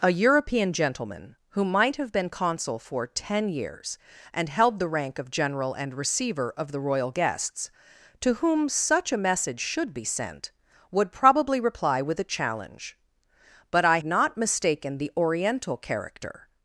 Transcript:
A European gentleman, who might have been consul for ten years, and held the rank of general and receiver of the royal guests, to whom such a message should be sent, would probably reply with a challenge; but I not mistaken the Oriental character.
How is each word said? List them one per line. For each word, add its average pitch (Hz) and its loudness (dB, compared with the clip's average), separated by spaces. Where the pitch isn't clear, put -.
A 180 6
European 220 4
gentleman, 123 -4
who 202 0
might 202 2
have 262 -4
been 180 0
consul 160 -2
for 123 -4
ten 208 -2
years, 120 -6
and 165 -2
held 220 4
the 180 0
rank 147 -2
of 127 -8
general 139 -2
and 139 -6
receiver 143 -2
of 147 -6
the 143 -4
royal 135 0
guests, - -2
to 247 4
whom 311 2
such - 0
a 233 0
message 185 0
should 285 -4
be 117 -8
sent, 85 -8
would 190 0
probably 269 4
reply 156 0
with 151 -2
a 190 -4
challenge; - -6
but 175 4
I 165 6
not 185 0
mistaken 156 0
the 143 -6
Oriental 175 -2
character. - -8